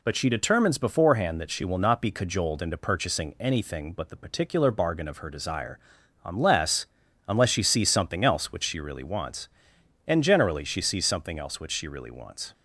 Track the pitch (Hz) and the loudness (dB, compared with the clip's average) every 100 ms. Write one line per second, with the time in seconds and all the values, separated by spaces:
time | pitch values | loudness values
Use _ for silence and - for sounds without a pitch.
0 | - - 131 113 - 226 214 139 117 - | -2 0 2 2 4 4 4 2 0 6
1 | 160 113 85 82 78 - 98 92 101 117 | 6 6 2 -2 -6 -4 -2 2 2 4
2 | 110 - 90 95 82 76 85 80 - 92 | 0 -2 -2 0 0 -2 -4 -4 -2 -2
3 | 90 - 78 - 123 127 - 82 76 87 | -2 -4 -6 -4 -2 -2 -2 -8 -8 -8
4 | 78 - - - 170 170 139 104 85 82 | -10 -10 -10 -4 -2 2 2 4 -2 -2
5 | 78 71 80 71 85 78 - - _ _ | -8 -8 -12 -8 -6 -6 -8 -12 _ _
6 | _ _ - 92 185 110 78 - - _ | _ _ -8 0 4 4 2 -2 -6 _
7 | _ _ - 107 123 - - 117 101 - | _ _ -2 4 4 4 2 2 2 2
8 | 87 85 127 78 - 90 - 82 73 67 | 0 0 2 2 -4 -6 -6 -6 -8 -10
9 | 69 101 69 - - _ _ _ _ _ | -6 -6 -6 -10 -16 _ _ _ _ _
10 | - 160 151 196 104 76 73 95 - 95 | 2 2 6 6 4 2 -4 -4 -2 0
11 | - 92 85 80 71 - 80 - 78 69 | 0 -2 -4 -8 -8 -10 -6 -6 -6 -10
12 | 58 60 55 - - _ | -12 -16 -16 -14 -14 _